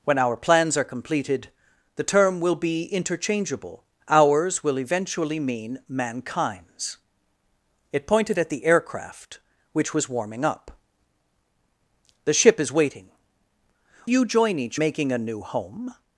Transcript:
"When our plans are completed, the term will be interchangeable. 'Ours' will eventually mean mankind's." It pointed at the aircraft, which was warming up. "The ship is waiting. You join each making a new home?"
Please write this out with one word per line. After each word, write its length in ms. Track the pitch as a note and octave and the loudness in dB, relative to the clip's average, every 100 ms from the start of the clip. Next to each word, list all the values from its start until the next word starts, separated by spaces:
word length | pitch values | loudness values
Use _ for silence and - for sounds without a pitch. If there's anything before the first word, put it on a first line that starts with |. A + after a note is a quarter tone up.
"When 140 | - C#3 | 0 2
our 180 | B2 | 2
plans 420 | A#2 - E3 E3 D3 | 0 4 4 4 0
are 160 | B2+ | -2
completed, 560 | B2+ - D#3 C3+ C3+ - _ _ _ _ | -8 -4 -4 -2 -4 -4 _ _ _ _
the 80 | - | -8
term 360 | D3 G3+ F#3+ F3+ | 2 4 4 2
will 160 | F3 | 0
be 300 | E3 E3+ E3 | 0 -2 -4
interchangeable. 960 | E3+ G3 E3+ E3+ - G#3 F#3+ C3 F2+ E2+ _ _ - | -4 -4 -4 -4 -2 -2 -2 -6 -10 -16 _ _ 4
'Ours' 560 | D#3 D3 D3 F3+ F3+ | 6 8 6 0 -2
will 160 | D3+ C3+ | -2 -2
eventually 600 | C3 F3 F#3+ - D#3 D#3 | -2 -2 -2 -4 -4 -2
mean 420 | C3+ A#2 A2 C3 - | -4 -4 -8 -12 -8
mankind's." 1080 | C3 B2 A#2+ - F3+ C#3+ F#2+ E2 - - - _ _ _ _ _ _ _ _ _ | -6 -4 -6 -6 -2 -2 -4 -18 -12 -12 -12 _ _ _ _ _ _ _ _ _
It 160 | C#3+ - | -6 0
pointed 320 | A3 G#3+ G3 | 0 2 -2
at 100 | D#3+ | -2
the 160 | C#3+ | -2
aircraft, 720 | D#3 E3 - F#2+ - - - - _ _ _ | 4 4 2 -12 -12 -18 -20 -20 _ _ _
which 200 | D#3+ D3 | -4 -2
was 160 | D#3 - | -2 -2
warming 340 | A#2+ G#2 A2+ | -6 -6 -4
up. 280 | D3 - - - _ _ _ _ _ _ _ _ _ _ _ _ _ _ | -4 -4 -14 -20 _ _ _ _ _ _ _ _ _ _ _ _ _ _
"The 80 | - | -2
ship 260 | D3+ A#3 A3 | 6 4 4
is 120 | C#3+ | 0
waiting. 400 | D3 C#3+ G#2 F#2+ _ _ _ _ _ _ _ _ _ - | 2 0 -2 -20 _ _ _ _ _ _ _ _ _ 0
You 180 | B3+ | 0
join 340 | A#3 A3+ A3+ E3+ | 2 2 2 0
each 220 | A#2 - | -4 0
making 360 | D#3 - C#3 | 0 0 -2
a 100 | B2 | -2
new 160 | A2+ A2 | -2 -8
home?" 540 | - B2 F2+ D#3 B3 - _ | -6 -6 -6 -12 -12 -14 _